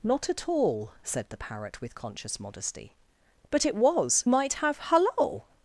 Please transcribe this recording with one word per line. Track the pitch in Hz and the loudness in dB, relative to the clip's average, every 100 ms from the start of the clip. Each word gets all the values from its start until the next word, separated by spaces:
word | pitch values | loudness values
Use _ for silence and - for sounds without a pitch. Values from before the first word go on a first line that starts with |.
'Not | 214 277 - | 0 -2 -2
at | 349 - | -4 0
all,' | 330 214 107 110 - | 2 2 0 -6 -12
said | - 131 104 | -6 -6 -6
the | - | -12
parrot | - 107 104 - | -10 -10 -10 -10
with | 120 | -12
conscious | - 113 101 - - | -10 -10 -10 -10 -10
modesty. | 101 92 - - 55 _ _ _ _ _ _ | -10 -8 -8 -8 -18 _ _ _ _ _ _
'But | 294 | 2
it | 302 | 2
was,' | 214 254 339 127 - 240 | 4 4 4 2 2 4
Might | 262 277 | 2 2
have | - 302 294 | -2 -2 -2
hullo!' | - 330 403 - 269 - - _ | 4 4 4 2 0 -2 -14 _